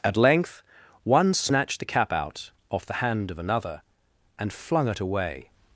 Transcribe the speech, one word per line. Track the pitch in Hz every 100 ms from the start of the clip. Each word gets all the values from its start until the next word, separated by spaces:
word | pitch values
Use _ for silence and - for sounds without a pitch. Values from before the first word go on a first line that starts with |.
At | 101 101
length | 123 160 175 - _ - - _
one | 110 139 190
snatched | 180 - 139 - -
the |
cap | - 127 107
out | 82 73 - - _ _
off | 92
the | -
hand | - 123 110 95
of | 82
another | 87 117 92 80 _ _ _ _ _ -
and | 107
flung | - - 165 127
it | 101
away. | 95 98 87 67 - _ _